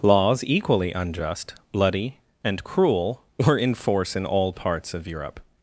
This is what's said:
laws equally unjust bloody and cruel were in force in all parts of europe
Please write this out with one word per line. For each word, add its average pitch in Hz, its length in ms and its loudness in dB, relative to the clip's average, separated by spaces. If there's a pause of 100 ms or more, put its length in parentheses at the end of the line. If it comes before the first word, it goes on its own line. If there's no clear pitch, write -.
laws 101 400 4
equally 113 500 0
unjust 85 600 -6 (180)
bloody 98 460 0 (260)
and 98 220 -4
cruel 117 580 0 (240)
were 147 120 6
in 120 180 2
force 98 400 -2
in 95 100 -2
all 95 280 0
parts 85 400 -4
of 85 160 -8
europe 78 320 -10 (220)